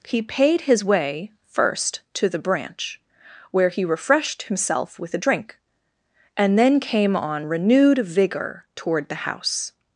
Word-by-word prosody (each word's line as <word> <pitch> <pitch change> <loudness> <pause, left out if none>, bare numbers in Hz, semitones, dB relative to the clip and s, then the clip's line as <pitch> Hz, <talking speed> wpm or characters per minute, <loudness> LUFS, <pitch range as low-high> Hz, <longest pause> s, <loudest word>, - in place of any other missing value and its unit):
He 240 -3 -1
paid 280 +8 +2
his 250 -9 +3
way 185 -1 -1
first - - -1
to 205 - +1
the 170 -2 -5
branch, 180 -3 -4 0.5
where 185 0 +3
he 185 +2 -4
refreshed 270 - +1
himself 195 -2 -2
with 170 -2 -11
a - - 0
drink, 270 - -1 0.8
and 200 0 +3
then 265 +4 +6
came 210 -8 +1
on 150 -1 -4
renewed 250 - +4
vigor 195 -3 -2
toward 160 -4 -3
the - - -6
house. - - -3
200 Hz, 145 wpm, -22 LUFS, 170-255 Hz, 0.8 s, then